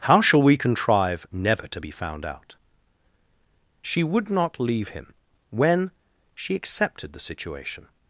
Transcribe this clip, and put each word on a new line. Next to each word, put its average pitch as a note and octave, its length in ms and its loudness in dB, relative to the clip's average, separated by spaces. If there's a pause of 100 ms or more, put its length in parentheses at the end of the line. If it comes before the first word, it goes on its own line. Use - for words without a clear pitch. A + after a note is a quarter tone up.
How F#3 200 6
shall D#3 200 6
we C#3 160 6
contrive G2+ 720 2
never G2+ 360 0
to E2+ 140 -10
be D#2 120 -10
found D#2 360 -8
out?" - 300 -12 (1300)
She - 220 -2
would F#3+ 260 0
not F3+ 300 0
leave A#2 300 -2
him, - 240 -14 (360)
when. F3 420 2 (420)
She - 200 -6
accepted - 600 -4
the - 60 -14
situation. - 680 -10 (220)